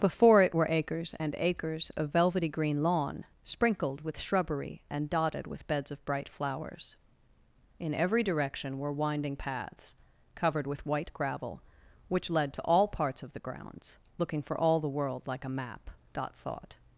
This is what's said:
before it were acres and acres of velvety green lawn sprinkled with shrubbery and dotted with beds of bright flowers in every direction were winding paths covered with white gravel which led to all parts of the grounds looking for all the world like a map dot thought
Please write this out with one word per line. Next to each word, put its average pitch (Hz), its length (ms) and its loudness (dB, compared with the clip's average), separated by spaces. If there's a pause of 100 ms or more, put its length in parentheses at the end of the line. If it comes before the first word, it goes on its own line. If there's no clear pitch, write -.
before 214 400 8
it 185 140 4
were 165 160 4
acres 160 500 0
and 156 180 -2
acres 165 600 -2
of 151 160 -2
velvety 170 340 4
green 151 360 0
lawn 156 420 0 (180)
sprinkled 165 580 0
with 156 160 -6
shrubbery 156 720 -2
and 147 200 -2
dotted 160 360 0
with - 220 -10
beds 143 240 -2
of 143 140 -10
bright 139 240 -2
flowers - 680 -6 (880)
in 156 120 -2
every 190 300 2
direction 143 560 -2
were 143 140 -2
winding 147 420 0
paths - 600 -8 (380)
covered 151 320 0
with 143 180 -6
white 147 280 -2
gravel 135 460 -4 (480)
which 180 220 -2
led 156 240 0
to - 80 -6
all 185 260 6
parts 147 360 -4
of 131 100 -14
the - 80 -10
grounds - 560 -12 (200)
looking 160 240 -2
for - 160 -4
all 160 220 4
the 151 80 -2
world 135 380 -2
like 127 180 -4
a 135 60 -6
map 131 420 -6 (220)
dot 135 240 -6
thought - 400 -10 (200)